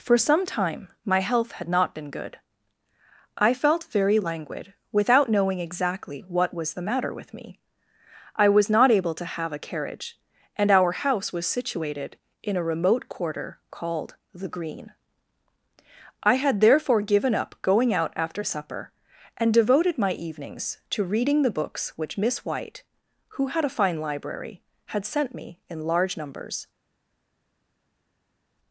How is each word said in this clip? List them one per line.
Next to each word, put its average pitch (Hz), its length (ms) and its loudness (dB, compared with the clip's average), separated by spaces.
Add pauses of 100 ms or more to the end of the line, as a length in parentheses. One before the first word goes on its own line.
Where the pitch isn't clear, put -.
For 240 160 6
some 330 300 2
time 185 400 -4 (180)
my 190 140 2
health 233 340 0
had 165 160 -8
not 180 240 2
been 147 160 -10
good. - 300 -10 (960)
I 226 160 4
felt 302 400 0
very 202 260 4
languid, 165 540 -6 (180)
without 240 380 4
knowing 190 300 2
exactly 175 680 -4
what 175 280 0
was 165 180 -6
the - 80 -8
matter 220 320 -4
with - 220 -12
me. - 240 -14 (760)
I 208 140 6
was 202 180 6
not 220 220 6
able 180 240 2
to 170 200 -8
have 165 200 -4
a 151 80 -8
carriage, - 560 -8 (380)
and 202 160 4
our 185 200 8
house 226 400 -2
was 170 140 -4
situated 147 720 -4 (240)
in 196 160 -2
a 175 60 0
remote 165 460 2
quarter 143 500 -8 (100)
called - 460 -6 (180)
"The 175 160 -8
Green." 165 440 -8 (1300)
I 214 100 4
had 262 280 2
therefore 233 400 4
given 208 340 2
up 135 260 -4
going 220 320 2
out 170 220 0
after 160 280 -4
supper - 480 -8 (460)
and 226 160 2
devoted 262 460 4
my 196 140 0
evenings 151 680 -8 (100)
to - 140 -2
reading 240 400 2
the 254 140 0
books - 380 -6
which - 220 -6
Miss 233 260 -2
White, 143 380 -6 (560)
who 277 120 0
had 311 160 -2
a 262 120 -4
fine 180 220 2
library, - 640 -6 (220)
had 202 200 -4
sent - 300 -4
me - 240 -12 (100)
in 160 160 -8
large 175 320 0
numbers. - 480 -10 (2000)